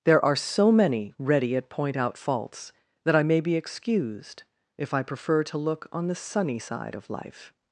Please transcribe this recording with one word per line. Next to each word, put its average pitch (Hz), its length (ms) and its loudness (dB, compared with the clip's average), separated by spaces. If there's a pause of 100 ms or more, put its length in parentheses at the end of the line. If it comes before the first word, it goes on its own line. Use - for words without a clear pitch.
There 160 200 6
are 143 120 2
so 202 360 2
many 139 480 2
ready 131 360 0
at 127 140 -4
point 143 280 -4
out 123 200 -2
faults, - 560 -6 (320)
that 156 120 4
I 151 60 6
may 160 180 4
be 165 160 0
excused 156 880 -4 (340)
if 147 160 -4
I 135 80 0
prefer 156 420 -2
to 151 140 -8
look 156 340 -6
on 170 140 -4
the 180 80 -2
sunny 156 440 -4
side 113 380 -10
of - 160 -14
life. - 420 -12 (200)